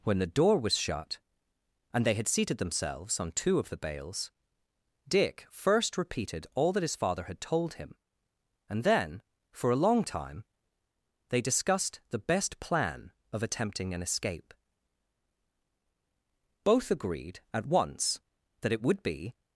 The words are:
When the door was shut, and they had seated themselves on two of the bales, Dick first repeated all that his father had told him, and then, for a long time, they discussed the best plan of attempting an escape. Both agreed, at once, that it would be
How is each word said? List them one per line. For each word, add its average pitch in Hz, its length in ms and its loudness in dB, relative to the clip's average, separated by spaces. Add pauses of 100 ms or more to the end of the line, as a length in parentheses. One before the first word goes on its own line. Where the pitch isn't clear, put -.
When 98 160 2
the 95 80 2
door 175 300 4
was 110 200 0
shut, - 420 -4 (720)
and 120 120 2
they 113 100 4
had 107 120 -2
seated - 300 0
themselves 85 640 -4
on 85 120 -2
two 180 280 2
of 117 100 -4
the - 80 -8
bales, 76 540 -6 (760)
Dick 185 440 2
first - 460 0
repeated 95 580 -4
all 170 180 2
that 196 100 0
his 160 120 -2
father 90 280 -2
had 87 160 -10
told 165 360 -2
him, - 200 -14 (720)
and 107 140 -2
then, 110 380 2 (300)
for - 180 0
a 127 120 4
long 220 220 6
time, 73 420 -6 (840)
they 123 120 2
discussed - 680 0
the 120 100 -2
best - 400 0
plan 90 520 -2 (200)
of 107 120 -2
attempting 101 500 -4
an 87 80 -4
escape. 87 520 -4 (2000)
Both 240 260 4
agreed, 87 500 -4 (140)
at 113 140 -2
once, 117 540 0 (400)
that 117 120 0
it 107 80 -2
would 175 220 0
be 85 320 -6 (200)